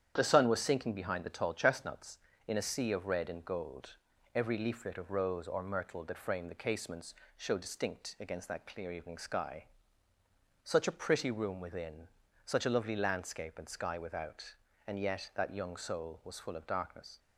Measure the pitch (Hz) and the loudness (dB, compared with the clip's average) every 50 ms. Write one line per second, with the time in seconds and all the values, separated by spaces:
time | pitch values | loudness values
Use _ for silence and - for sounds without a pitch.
0 | _ _ _ - 131 - - 147 131 117 113 - - - 139 131 - 120 104 98 | _ _ _ 2 6 10 10 10 10 10 6 4 4 2 2 2 2 -2 -2 -2
1 | 92 104 92 90 87 - - - 101 85 85 - - 131 139 - - - - - | -2 -2 -2 -2 -2 -6 -2 0 0 0 0 6 6 6 6 6 -6 -8 -8 -8
2 | - - - - - _ _ _ _ - 107 104 98 - - - 127 110 104 92 | -14 -18 -18 -18 -20 _ _ _ _ -2 0 0 0 0 -2 0 2 2 2 0
3 | 90 98 92 87 85 90 87 85 82 - 95 85 80 71 65 65 - - - _ | 2 2 2 2 2 -2 -6 -8 -4 -2 -2 -2 -2 -4 -8 -12 -14 -14 -18 _
4 | _ _ _ _ _ _ _ 117 120 113 117 107 110 117 117 - - 101 85 95 | _ _ _ _ _ _ _ 0 2 2 0 0 0 -2 -2 -2 -6 -8 -6 -6
5 | 87 90 98 98 95 92 92 87 82 85 90 95 92 95 98 95 87 - - 87 | -6 0 2 2 2 2 2 -2 -4 -4 -4 -4 -2 -2 -2 -2 -2 -4 -8 -8
6 | 82 80 90 - - - 98 90 85 82 85 - - 120 110 104 - - 87 82 | -6 -6 -8 -6 -2 -2 -2 -2 -2 -8 -10 -4 -2 -2 0 0 -4 -8 -8 -10
7 | - - - - - - - - - - 113 92 - - - - 139 101 82 - | -10 -14 -16 -18 -20 -20 -16 -10 -2 0 0 0 0 -8 -4 -2 -2 -2 -2 -6
8 | - - - _ 104 - 90 87 - - 92 82 - - - 110 98 90 87 85 | -12 -14 -10 _ -6 -6 -6 -6 -4 -6 -8 -8 -8 -12 -10 -8 -6 -6 -6 -8
9 | 78 87 85 82 - - - 95 80 69 69 82 - - - - _ _ _ _ | -8 -10 -12 -12 -8 -4 -2 -2 -2 -4 -8 -12 -14 -18 -20 -20 _ _ _ _
10 | _ _ _ _ _ _ _ _ _ _ _ _ _ - - 160 - 180 160 - | _ _ _ _ _ _ _ _ _ _ _ _ _ 4 4 4 4 4 -2 -2
11 | - - 156 143 - 131 113 107 110 98 92 92 90 87 90 90 85 80 78 78 | 4 4 4 4 4 -2 0 0 0 -2 -2 -4 -8 -6 -4 -4 -6 -6 -8 -12
12 | 85 - _ _ _ _ _ - _ - - 127 - 131 120 120 107 110 110 101 | -18 -20 _ _ _ _ _ -20 _ 0 2 2 4 4 4 4 2 2 0 2
13 | 101 98 95 92 90 - - - 82 80 78 - 82 - - - - 90 85 87 | 2 2 2 0 -2 -6 -6 -6 -8 -6 -8 -12 -12 -12 -8 -4 -2 -2 -2 -4
14 | 85 85 - 82 80 76 - - - - - _ _ _ _ _ _ - 104 98 | -6 -4 -4 -4 -4 -6 -8 -12 -16 -16 -18 _ _ _ _ _ _ -6 -4 0
15 | 101 98 95 95 - - _ - 95 - 95 101 95 90 87 - - - 98 85 | 0 0 0 -2 -6 -6 _ -2 -2 0 0 -4 -4 -4 -6 -8 -4 -4 -4 -4
16 | 82 82 80 - _ 92 92 - - - 87 80 - - 101 92 90 - - - | -4 -6 -10 -10 _ -14 -12 -10 -8 -8 -8 -8 -4 -2 -2 -2 -2 -4 -8 -18
17 | - - - _ _ _ _ | -18 -18 -20 _ _ _ _